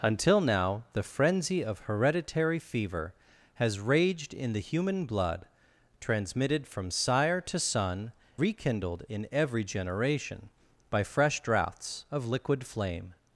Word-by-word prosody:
Until 165 - +5
now 100 - +2
the 105 - -1
frenzy 170 - +2
of 110 -4 -5
hereditary 160 +8 +1
fever 95 - -4 0.4
has 110 -4 0
raged 150 - +3
in 125 -5 -4
the 105 - -1
human 180 - -1
blood, 95 - -2 0.6
transmitted 125 - 0
from 95 -6 -7
sire 140 - +3
to 180 0 -3
son 100 - 0 0.3
rekindled 115 - -1
in 105 0 -6
every 135 -6 +1
generation 105 +9 -2 0.4
by 105 -1 +1
fresh 145 +7 +2
draughts - - -1
of 145 -4 -3
liquid 130 +2 -1
flame. 95 -8 -5
120 Hz, 125 wpm, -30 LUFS, 100-155 Hz, 0.6 s, Until